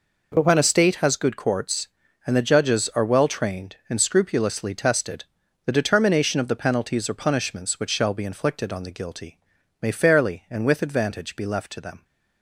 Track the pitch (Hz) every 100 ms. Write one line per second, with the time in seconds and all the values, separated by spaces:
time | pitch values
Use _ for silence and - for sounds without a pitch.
0 | _ _ _ - 156 165 143 - 170 -
1 | 147 - 135 - - 95 - - - _
2 | _ _ - 123 117 151 139 113 - -
3 | 110 127 147 - 107 92 92 - _ 113
4 | - 185 196 85 107 - 101 98 127 117
5 | - - - _ _ _ - 131 143 208
6 | 214 160 143 143 123 - 135 123 117 120
7 | 104 104 151 139 - 92 90 - 107 -
8 | 107 101 101 92 147 - 104 92 90 87
9 | 90 - 82 _ _ _ _ _ 113 -
10 | 165 156 117 87 _ 117 117 147 151 139
11 | 107 95 87 - 101 104 - - 90 92
12 | _ _ _ _